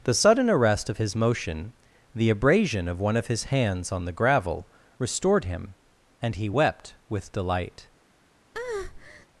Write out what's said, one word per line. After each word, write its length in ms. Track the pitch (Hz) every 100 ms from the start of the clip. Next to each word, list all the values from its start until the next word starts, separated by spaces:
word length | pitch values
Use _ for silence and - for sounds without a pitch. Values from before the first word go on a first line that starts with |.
The 120 | -
sudden 340 | 120 202 233 247
arrest 400 | 170 113 104 -
of 80 | 110
his 180 | 107
motion, 580 | 110 113 120 - 78 101 - _ _ _
the 160 | 110 113
abrasion 560 | 104 127 190 190 104 87
of 120 | 87
one 160 | 104
of 120 | 113 -
his 180 | 113
hands 460 | - 135 113 90 87
on 140 | 92
the 60 | 87
gravel, 560 | 82 117 139 87 - - _ _ _
restored 460 | 127 - 185 202
him, 280 | 90 87 92 - _ _ _ _
and 140 | 117
he 160 | 95 107
wept 460 | 117 147 - - - _
with 220 | 104 -
delight. 560 | 107 90 90 90 - - _ _ _ _ _ _ 440 494 415 370 - - - _ _